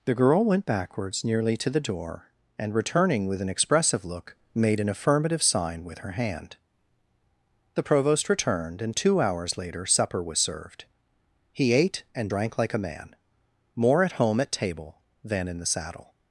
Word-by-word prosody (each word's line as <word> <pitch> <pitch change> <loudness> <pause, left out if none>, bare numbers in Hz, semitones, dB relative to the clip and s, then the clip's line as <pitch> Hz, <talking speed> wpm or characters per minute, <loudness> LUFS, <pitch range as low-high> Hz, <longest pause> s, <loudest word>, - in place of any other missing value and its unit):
The 130 - +1
girl 140 - +5
went 200 -3 +2
backwards 95 -1 -4
nearly 115 -1 0
to 135 - -2
the 155 - +1
door, 90 - -8 0.3
and 105 0 -5
returning 115 - +2
with 95 0 -3
an 100 -1 -4
expressive 145 - +3
look, 90 -1 -12 0.2
made 110 -2 +2
an 105 - -1
affirmative 150 +10 +1
sign 85 - +2
with 80 -2 -14
her 100 - -10
hand. 100 -6 -6 1.2
The - - -1
provost 150 +4 +3
returned, 85 - -1
and 115 0 -5
two 195 +7 +3
hours 85 - -1
later 90 -2 -9
supper 90 - +3
was 80 -2 -1
served. - - -2 0.7
He 125 -4 +2
ate 180 +8 +2
and 110 -6 -4
drank 105 +4 -4
like 115 0 0
a 105 -4 -2
man - - -12 0.6
more 125 +8 +4
at 185 - 0
home 115 -1 +1
at 140 - -2
table 80 -6 -5 0.2
than 100 -5 -4
in 85 -1 -9
the 85 - -7
saddle. - - -4
110 Hz, 175 wpm, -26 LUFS, 90-140 Hz, 1.2 s, girl